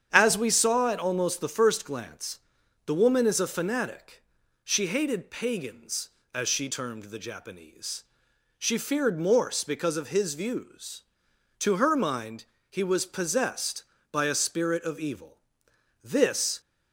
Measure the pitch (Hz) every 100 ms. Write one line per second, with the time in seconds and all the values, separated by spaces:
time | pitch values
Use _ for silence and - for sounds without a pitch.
0 | _ 180 214 202 226 - 226 240 247 190
1 | 180 185 175 - 151 - 220 - - 131
2 | 95 76 - - _ _ _ _ - 156
3 | 240 254 226 - 175 - 175 247 160 -
4 | - - _ _ _ _ - - 185 233
5 | 302 214 - - 233 220 127 104 - -
6 | - _ _ 123 123 - 135 - 123 110
7 | 101 107 107 101 - 90 78 71 - -
8 | _ _ _ _ _ _ - 226 - 294
9 | 262 160 175 240 165 - - 143 165 156
10 | 131 185 190 143 214 208 - - - -
11 | _ _ _ _ _ _ 208 185 285 302
12 | 160 113 110 113 - _ _ - 190 185
13 | - - 170 214 214 - - - _ _
14 | _ 151 147 139 - 165 170 170 165 147
15 | 156 107 - _ _ _ _ _ _ _
16 | 113 226 196 - - - _ _ _